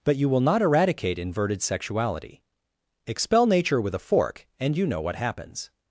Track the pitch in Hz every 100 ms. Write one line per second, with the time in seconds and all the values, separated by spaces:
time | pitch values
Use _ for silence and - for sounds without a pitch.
0 | - 139 143 131 131 214 190 151 190 -
1 | 92 87 90 90 101 101 - 92 - 104
2 | 113 80 - - _ _ _ _ _ _
3 | - - - 226 240 180 170 135 101 92
4 | - 185 64 - _ _ 135 151 190 85
5 | 80 - 120 - - - - _ _